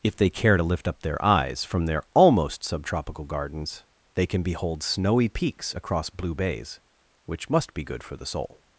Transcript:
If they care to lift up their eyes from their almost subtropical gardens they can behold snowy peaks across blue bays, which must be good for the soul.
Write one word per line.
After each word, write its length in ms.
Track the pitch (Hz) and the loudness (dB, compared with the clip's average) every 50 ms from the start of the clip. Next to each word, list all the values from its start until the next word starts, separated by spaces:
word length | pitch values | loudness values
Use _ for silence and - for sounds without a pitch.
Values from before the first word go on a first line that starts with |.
| - | 0
If 120 | 107 - | -2 2
they 140 | - 101 92 | 4 2 2
care 280 | - - - 110 101 | 2 4 4 6 6
to 60 | 87 85 | 6 4
lift 240 | 85 90 - - | 2 0 0 -2
up 140 | 95 87 _ | -6 -6 _
their 220 | - 80 73 - - | -4 -4 -4 0 4
eyes 400 | 104 104 82 65 65 64 - - | 4 4 4 4 0 -4 -8 -6
from 220 | - - 90 82 | -2 0 0 0
their 180 | 80 80 76 - _ _ | 2 0 -2 -4 _ _
almost 500 | 147 185 175 131 90 76 - - - - | 6 8 8 8 6 2 0 -4 -8 -8
subtropical 600 | - 87 78 73 - - 80 73 - 78 - 76 | -6 -6 -6 -4 -4 -4 -4 -4 -6 -10 -10 -8
gardens 580 | 71 78 71 71 71 71 78 78 80 - - _ _ _ _ _ _ _ | -6 -4 -4 -4 -4 -6 -8 -8 -8 -10 -14 _ _ _ _ _ _ _
they 100 | - 92 | -2 0
can 160 | - - 92 | 0 0 0
behold 420 | 85 90 85 - - 85 82 78 - | 0 0 -2 -2 -2 -4 -4 -4 -4
snowy 460 | - - 98 92 98 113 127 120 107 | -4 -2 0 2 4 4 4 4 2
peaks 440 | _ - 180 143 - - - - - | _ -2 -2 -2 -4 -6 -10 -8 -8
across 340 | 90 - - 95 82 80 - | -8 -4 -2 -2 -2 -2 -4
blue 240 | - - 92 85 80 | -8 -6 -4 -4 -2
bays, 460 | 71 92 92 71 57 58 - - - _ _ _ _ _ _ _ _ _ | -2 -2 -2 -2 -6 -10 -14 -18 -20 _ _ _ _ _ _ _ _ _
which 240 | - 82 - - - | -10 -8 -8 -4 0
must 240 | 139 165 - - _ | 0 0 0 -2 _
be 100 | 85 73 | -10 -8
good 180 | 64 65 60 | -6 -8 -10
for 140 | - - 71 | -10 -12 -12
the 100 | 69 - | -10 -10
soul. 360 | - - 78 64 - - _ _ _ _ | -6 -6 -6 -6 -6 -10 _ _ _ _